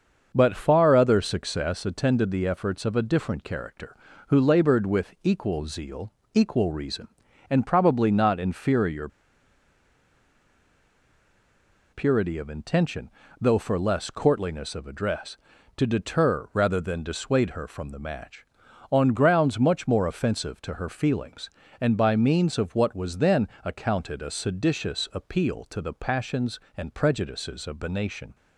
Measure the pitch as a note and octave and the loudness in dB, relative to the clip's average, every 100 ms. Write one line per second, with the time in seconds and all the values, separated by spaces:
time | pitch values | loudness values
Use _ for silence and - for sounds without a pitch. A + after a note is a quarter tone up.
0 | _ _ _ C3 B2 G2 - D#3 E3 C3 | _ _ _ 2 2 2 2 6 8 6
1 | B2 G#2+ - F2 - F#2 D#2 F#2 G2+ F2 | 6 4 2 -6 -4 -4 -4 -4 -6 -2
2 | C3 B2+ G#2 F#2 F#2 F#2 G2+ F#2 A2+ A2+ | 0 2 2 0 -2 -2 -4 -4 -2 -2
3 | A2+ D#3+ - F2 - D2 A#1 - D#2 - | 0 -2 -2 -8 -6 -8 -10 -14 -18 -18
4 | - - - C#3 C3+ E3 D3 B2 G2 G2+ | -20 -20 2 4 6 4 4 2 2 0
5 | - _ - G3 G#2+ D#2+ D2+ - C#2+ C2+ | -2 _ -2 0 -2 -4 -4 -8 -10 -10
6 | G#2 _ _ G#3+ A3 B2+ F#2 D2+ C#3 - | -12 _ _ 0 2 2 0 -2 -8 -10
7 | - _ _ _ _ C3+ - F3+ F3+ B2 | -14 _ _ _ _ 0 2 4 4 4
8 | A2+ G#2 G#2+ F2+ F2+ - - C3 F#2 D2 | 2 4 2 2 -2 -2 0 2 0 -2
9 | D2+ _ _ _ _ _ _ _ _ _ | -10 _ _ _ _ _ _ _ _ _
10 | _ _ _ _ _ _ _ _ _ _ | _ _ _ _ _ _ _ _ _ _
11 | _ _ _ _ _ _ _ _ _ - | _ _ _ _ _ _ _ _ _ -4
12 | C#3+ B2 F2+ D#2 C#2+ D2+ - E3+ E3 - | 0 2 0 -6 -8 -12 -2 0 0 -4
13 | - _ - - A#2+ A2 - F#2 G2+ F2+ | -14 _ -20 -2 2 2 0 -2 0 -2
14 | - - D3 C3 F#2 D#2 D2+ - D2+ D2+ | -4 0 2 2 -2 -6 -10 -12 -12 -6
15 | G2+ D#2 - - _ - _ - B2+ A2 | -4 -4 -8 -20 _ -20 _ -4 0 0
16 | - - D#3 D#2 - G#2 G2+ F#2 D#2+ E2+ | -2 0 2 0 -4 0 2 0 -4 -6
17 | D#2+ D#2+ - C3+ G#2+ - C#2+ - D2 C#2+ | -6 -8 -2 0 0 -4 -12 -10 -12 -10
18 | D2+ C#2 - - _ _ _ - - C3+ | -10 -10 -14 -20 _ _ _ -20 0 2
19 | C3+ A2+ D3+ F3 D3 A2 C3+ F3+ - A#2 | 4 4 4 6 2 2 2 2 0 2
20 | F2 - A#2+ G#2+ D2 C#2 - - E2+ - | 2 0 -2 -2 -6 -10 -12 -8 -8 -2
21 | D3+ A2 - - - _ - - A#2+ G#2+ | -2 -2 -6 -16 -20 _ -20 -4 0 4
22 | A2 A2 B2 E3 F3 - G2 A2+ A#2 F#2+ | 4 4 4 4 2 0 -2 0 0 0
23 | F2+ F2+ E3 F#3+ G#2 - F#2 - - G2+ | -6 0 2 2 0 -6 -10 -6 -2 -2
24 | - D2+ D2 - - F#2 D#3 - F#2+ D2 | -4 -8 -8 -6 -6 -2 -2 -2 -6 -6
25 | - - _ F3+ D3 A#1 - G#2 D#2+ - | -8 -10 _ -2 -2 -4 -8 -8 -8 -6
26 | - B2+ - C3+ B2 - _ - D#2+ - | -4 -4 -4 -4 -4 -6 _ -12 -12 0
27 | D3+ C#3 E2 - - D2+ - D2+ E2+ F#2+ | 0 0 -6 -6 -12 -10 -12 -8 -4 -4
28 | G#2 - A1+ - _ | -4 -6 -16 -20 _